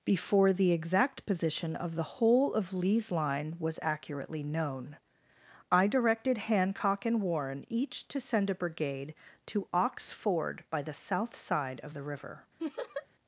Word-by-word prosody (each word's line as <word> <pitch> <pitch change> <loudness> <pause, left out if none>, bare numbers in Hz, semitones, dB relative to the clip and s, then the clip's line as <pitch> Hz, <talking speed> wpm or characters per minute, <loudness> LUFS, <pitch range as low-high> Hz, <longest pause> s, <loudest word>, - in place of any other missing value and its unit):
Before 195 +1 +5
the 190 -1 +4
exact 180 - +2
position 165 -4 0
of 170 -1 -4
the 160 -3 -4
whole 240 +4 +5
of 195 -3 -1
Lee's 195 +3 +1
line 155 0 -1
was 160 0 -2
accurately 155 -1 -3
known, 145 -2 -4 0.8
I 185 +2 +7
directed 235 +1 +3
Hancock 200 -1 +1
and 230 -1 +2
Warren 145 -8 -2
each 240 +5 -2
to 280 - -2
send 220 -6 +1
a - - -2
brigade 155 -4 -4 0.3
to 205 -2 -2
Ox 240 +8 +1
Ford 180 -7 -1
by 150 -3 -2
the 155 - -7
south 195 +8 -3
side 130 -3 -2
of 150 - -11
the 140 -2 -8
river. 145 -1 -9
180 Hz, 150 wpm, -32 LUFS, 155-210 Hz, 0.8 s, I